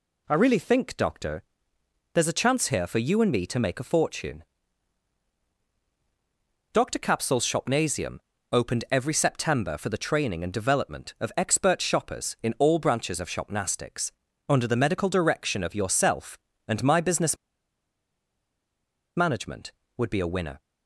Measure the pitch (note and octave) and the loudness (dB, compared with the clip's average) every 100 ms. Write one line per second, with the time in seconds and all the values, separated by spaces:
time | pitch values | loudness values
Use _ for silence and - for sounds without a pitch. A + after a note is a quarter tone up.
0 | _ _ - D3+ C4 A3 - B3+ - - | _ _ -2 2 4 4 2 0 0 -2
1 | F#2 - D2+ D#2 _ _ _ _ _ _ | -4 -2 -8 -8 _ _ _ _ _ _
2 | _ E3+ D#3+ D#3+ A#3 C4 - G2+ F2 A2+ | _ 0 0 2 2 2 0 -2 0 -2
3 | B2 G#3 A3 A2+ F2+ C3 G#2 - A#2+ E3+ | 0 2 2 2 0 -2 -2 -4 0 0
4 | D#3 - D2 D#2 _ _ _ _ _ _ | 0 -4 -10 -12 _ _ _ _ _ _
5 | _ _ _ _ _ _ _ _ _ _ | _ _ _ _ _ _ _ _ _ _
6 | _ _ _ _ _ _ _ G#3 B3 - | _ _ _ _ _ _ _ 0 2 -2
7 | - E3+ - B2+ - - - C#3 D#3+ - | 0 0 2 0 0 -2 0 0 0 -2
8 | C#2 C2 _ _ _ B2 A#2+ A#2+ - C3 | -6 -8 _ _ _ 0 2 -2 0 -2
9 | C3 D3+ F3 - - C3+ E2 D2+ A#2+ G2+ | 0 0 0 0 0 0 0 -4 -4 -6
10 | - D3+ C#3 E2+ F2+ G2+ A2 C#3 - C#2+ | -2 -2 0 -4 -4 -2 0 0 0 -10
11 | - - A2 - F#3+ - G3 F3 - D#3+ | -14 -8 -4 -2 0 2 2 2 0 -2
12 | - - - - A2+ - D3 E3 D#3 A#2 | -2 -8 -8 -4 -4 2 4 4 2 0
13 | - F2 F2 - - G2+ F#2+ - - - | -4 -6 -6 -8 -4 -4 -4 -6 -8 -8
14 | - _ _ _ - C#3 A#2 A#2 D3 F3+ | -10 _ _ _ 0 0 2 2 2 2
15 | G3 F#3+ D#3+ - - G#2 E2+ G2+ F#2+ - | 2 2 2 0 -4 -4 -4 -2 0 2
16 | F#3 C#2+ - - _ _ - F#3 C3 E3 | 2 0 -8 -20 _ _ -4 0 4 2
17 | E3+ F3 D#3+ - _ _ _ _ _ _ | 2 0 0 -2 _ _ _ _ _ _
18 | _ _ _ _ _ _ _ _ _ _ | _ _ _ _ _ _ _ _ _ _
19 | _ - F3 A#2 - A#1+ - _ _ - | _ -2 0 0 -6 -10 -14 _ _ -4
20 | A#2 G2+ F2 F2+ D#2+ C2+ _ _ | -2 0 0 -2 -4 -10 _ _